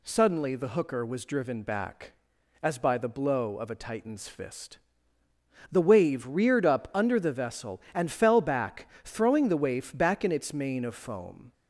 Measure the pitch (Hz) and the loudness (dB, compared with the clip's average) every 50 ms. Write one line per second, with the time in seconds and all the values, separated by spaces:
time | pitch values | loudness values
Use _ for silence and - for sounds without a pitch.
0 | _ - - - 226 214 175 160 147 131 131 120 135 123 107 170 160 - 139 123 | _ -4 2 4 4 4 4 0 -2 -2 -4 -4 -6 -4 -4 -4 -4 -2 -4 -4
1 | 120 113 127 123 - - 143 139 123 123 123 110 104 113 107 101 95 - - _ | -4 -4 -6 -8 -6 -4 -4 -4 -2 -4 -6 -6 -4 -4 -4 -4 -4 -6 -10 _
2 | - - _ _ _ _ _ _ _ _ _ _ - 156 139 123 - 135 123 120 | -20 -20 _ _ _ _ _ _ _ _ _ _ -4 -4 -2 0 0 0 0 0
3 | 123 120 117 135 139 143 139 131 117 104 101 110 117 113 113 - - 120 117 113 | -2 -6 -6 -2 -2 0 0 0 0 -2 -4 -6 -8 -8 -8 -10 -8 -10 -10 -10
4 | - 110 110 101 - - - - - 92 - - - - - _ _ _ _ _ | -10 -12 -12 -12 -14 -16 -12 -14 -14 -14 -14 -16 -18 -18 -20 _ _ _ _ _
5 | _ _ _ _ _ _ _ _ _ _ _ - - - - 185 165 175 220 214 | _ _ _ _ _ _ _ _ _ _ _ -20 -20 0 0 2 6 8 8 8
6 | 175 151 135 123 117 127 139 180 220 254 254 240 - 156 139 123 - - - 196 | 8 4 2 -2 -6 -4 0 2 4 4 4 4 4 4 4 2 0 -4 -2 0
7 | 214 240 247 226 170 160 131 127 127 117 - - - 107 92 - _ - - 180 | 0 2 2 2 0 0 -2 -2 -4 -6 -6 -10 -10 -10 -10 -10 _ -8 -4 -4
8 | 175 156 - - 226 220 226 233 151 156 139 123 107 101 - - - _ - - | -4 -4 0 2 4 6 6 4 4 2 -2 -2 -2 -4 -8 -14 -20 _ -20 -20
9 | _ - - - 220 233 277 302 285 220 175 147 147 135 123 127 - - - 131 | _ -14 -2 2 2 4 4 4 4 2 2 2 2 0 0 -2 -4 -8 -2 0
10 | 170 170 196 - - 190 160 143 - - - 147 139 139 131 127 120 120 107 - | 0 0 2 0 0 -2 0 -2 -4 -6 -6 -4 -4 -2 -2 -4 -4 -6 -8 -10
11 | - - 110 92 90 92 92 - - 123 _ _ _ | -10 -10 -10 -10 -10 -12 -16 -18 -20 -20 _ _ _